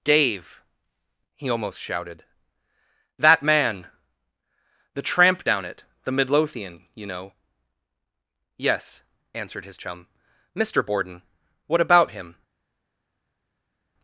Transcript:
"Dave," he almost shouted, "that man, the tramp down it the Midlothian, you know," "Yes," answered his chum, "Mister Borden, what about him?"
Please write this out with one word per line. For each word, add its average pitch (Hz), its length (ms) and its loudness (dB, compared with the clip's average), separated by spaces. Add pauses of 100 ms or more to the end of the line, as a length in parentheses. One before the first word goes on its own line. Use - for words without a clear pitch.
"Dave," 139 600 0 (720)
he 139 120 -8
almost 113 320 -2
shouted, 87 460 -8 (920)
"that 156 240 6
man, 135 480 0 (1040)
the 139 80 -6
tramp 185 420 4
down 101 220 0
it - 180 -14 (220)
the 127 60 -2
Midlothian, 131 800 -2
you 107 120 -12
know," 98 280 -10 (1200)
"Yes," - 480 -4 (300)
answered 104 320 -10
his 95 100 -16
chum, 90 320 -12 (480)
"Mister 202 260 0
Borden, 92 420 -4 (440)
what 165 140 2
about 170 300 4
him?" 90 260 -14 (1700)